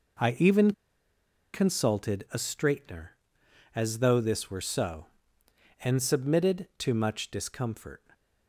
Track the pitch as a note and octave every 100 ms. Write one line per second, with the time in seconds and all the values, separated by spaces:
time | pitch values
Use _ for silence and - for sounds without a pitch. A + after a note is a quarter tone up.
0 | _ - A#2+ B2 F3 G3+ G#3 G3+ _ _
1 | _ _ _ _ _ - F#3+ - A#2+ G#2
2 | - G2 - A#2 - - D3 C#3+ - F2
3 | E2+ _ _ _ _ _ _ A2+ A2+ A2+
4 | B2+ B2 A2 A2 - F#2+ - - G2 D#2+
5 | - _ _ _ _ _ _ _ B2 C3
6 | C3 C#3+ C3+ D#3+ F#3 F#3 - _ - A2+
7 | A2 - - G2+ - - A#2+ G#2 - -
8 | _ _ _ _